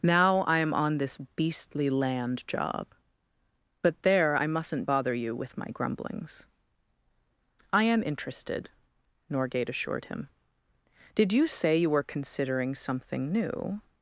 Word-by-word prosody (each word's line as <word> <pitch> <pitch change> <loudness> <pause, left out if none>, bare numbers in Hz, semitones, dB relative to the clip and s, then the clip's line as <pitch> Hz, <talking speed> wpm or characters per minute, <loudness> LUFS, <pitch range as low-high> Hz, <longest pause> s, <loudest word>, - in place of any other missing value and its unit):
Now 180 +2 +7
I 160 -3 +4
am 155 -1 +1
on 150 0 +2
this 140 -2 -3 0.2
beastly 155 -3 -1
land 130 -2 -1
job - - -3 0.9
but 170 -1 +2
there, 185 -6 +6
I 145 - +3
mustn't 160 -1 -3
bother 135 -2 +2
you 115 -1 -3
with 125 0 -8
my - - -7
grumblings." - - -6 1.3
"I 200 +3 +6
am 230 0 +4
interested," 150 -7 -6 0.6
Norgate 130 -3 -1
assured - - -3
him. - - -9 0.8
"Did 215 -2 +4
you 280 +8 +6
say 165 - +2
you 165 -1 +3
were 145 -1 +3
considering 135 -2 -3
something 130 +2 -4
new?" 230 -1 -2
150 Hz, 135 wpm, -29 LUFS, 135-180 Hz, 1.3 s, Now